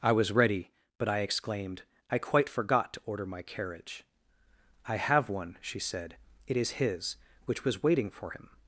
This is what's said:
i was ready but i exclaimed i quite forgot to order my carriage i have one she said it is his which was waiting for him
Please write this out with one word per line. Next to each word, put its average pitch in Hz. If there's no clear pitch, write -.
i 120
was 107
ready 104
but 113
i 104
exclaimed 101
i 127
quite 147
forgot 117
to -
order 101
my 90
carriage -
i 113
have 139
one 90
she -
said 87
it 127
is 120
his 95
which -
was -
waiting 143
for 90
him -